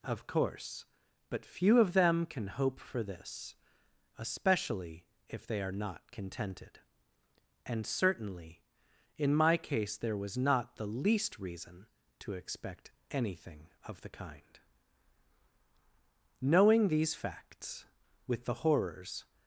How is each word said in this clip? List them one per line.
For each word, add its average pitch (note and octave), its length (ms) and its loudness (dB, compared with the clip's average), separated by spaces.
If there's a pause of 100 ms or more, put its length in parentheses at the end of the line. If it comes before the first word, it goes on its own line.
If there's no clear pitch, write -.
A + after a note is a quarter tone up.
Of A#2+ 220 -6
course, - 600 -2 (420)
but - 160 -6
few G#3+ 360 4
of F3+ 140 2
them E3+ 320 4
can A2 220 -6
hope C3 300 0
for - 240 -6
this, - 540 -10 (640)
especially, G2 880 -2 (220)
if - 180 -8
they G#2+ 140 -2
are F#2+ 120 -2
not G2 400 -6
contented; G2 680 -6 (880)
and A2+ 180 -2
certainly, G2 760 -2 (540)
in C#3+ 180 2
my D#3+ 220 6
case B2 400 -2
there A2 200 -2
was G2+ 220 -4
not B2+ 380 0
the A2 100 -4
least D3 540 0
reason F2+ 480 -8 (320)
to G2+ 140 -6
expect - 580 -10 (180)
anything E2+ 600 -4 (160)
of - 160 -10
the G2+ 60 -10
kind. D#2 520 -12 (1800)
Knowing G3+ 460 6
these D#3 300 2
facts, - 720 -10 (420)
with B2 160 -2
the - 180 -2
horrors F#2 640 0 (240)